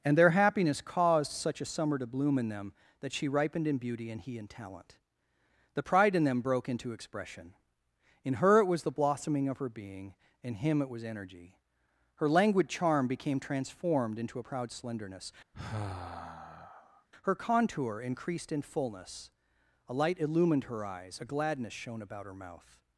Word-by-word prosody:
And 145 +2 +4
their 175 +1 +10
happiness 200 -5 +4
caused 165 -5 +3
such 160 -3 -3
a - - -4
summer 150 -4 -1
to 125 -2 -6
bloom 135 +3 +1
in 115 -3 -2
them 100 -1 -9 0.3
that 135 -2 -8
she 155 - -1
ripened 150 +3 0
in 145 -2 +1
beauty 120 -2 -7
and 110 0 -9
he 125 -2 -10
in 105 - -13
talent; 95 - -16 0.8
the - - -2
pride 195 +2 +6
in 170 - +4
them 130 -4 +2
broke 130 -1 0
into 120 -1 -5
expression: 90 -5 -12 0.7
in 130 0 -1
her 200 +7 +8
it - - +3
was 175 -4 0
the - - -2
blossoming 145 0 0
of 135 - -4
her 135 -2 -4
being, 100 -4 -14 0.3
in 120 -2 -7
him 150 +5 +1
it 135 - -4
was 115 -2 -10
energy; 95 -5 -12 0.6
her 155 - +1
languid 180 +3 +5
charm 155 -7 +2
became 135 +2 -2
transformed 135 -3 -2
into 115 +2 -7
a - - -9
proud 120 0 -7
slenderness; 110 -7 -10 1.9
her 195 - +2
contour 185 - 0
increased 130 +9 -6
in 150 -2 -2
fullness; 95 - -7 0.6
a 125 - -9
light 155 +6 +1
illumined 155 -2 +3
her 115 -3 -8
eyes, 95 -2 -10
a - - -9
gladness 145 -3 -3
shone 115 -3 -9
about 100 -1 -12
her 95 -1 -14
mouth. 85 -10 -18
130 Hz, 170 wpm, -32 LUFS, 115-155 Hz, 1.9 s, their